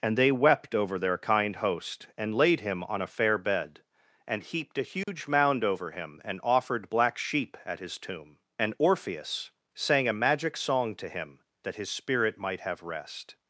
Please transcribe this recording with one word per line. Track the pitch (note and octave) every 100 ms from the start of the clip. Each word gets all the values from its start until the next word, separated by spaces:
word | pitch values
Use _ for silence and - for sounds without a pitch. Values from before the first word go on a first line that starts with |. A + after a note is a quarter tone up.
And | A2+ A2
they | C3
wept | C3 D3 C#3+ -
over | G#2+ G2 F#2+
their | F#2 F2+
kind | - G#2+ G#2 F#2+
host, | G#2 E2+ - - - -
and | G#2+
laid | G#2+ D#3+ E3
him | G2+ F#2
on | F2 G#2
a | G#2+
fair | - A2 G#2+
bed, | G2 F#2+ D2 - _ _ _ _ -
and | G#2+
heaped | - E3 D3+ -
a |
huge | - F#3+ G3 E3 -
mound | C#3+ C#3+ C3+
over | G#2+ F#2 F2
him, | E2+ D#2+ D2+
and | G#2+ F#2+
offered | A#2+ B2+ - A#2+ G2
black | A2+ A#2+ -
sheep | - D3+ G#2+ - -
at | F2
his | F2+ -
tomb, | - F2 D2+ D2 _ -
and | A2 -
Orpheus | D#3+ F#3 - D#2+ - - - _ _
sang | - - C#3+ B2
a |
magic | G#2+ B2 D3 D#3+ -
song | - C3 A#2 G#2
to | E2+
him, | F2 D2+ C#2 _ _
that | G2 G2
his | G2
spirit | - - B2+ A2 F#2+
might | G2 F#2
have | F#2+ F2
rest. | E2+ D#2+ D2 - - -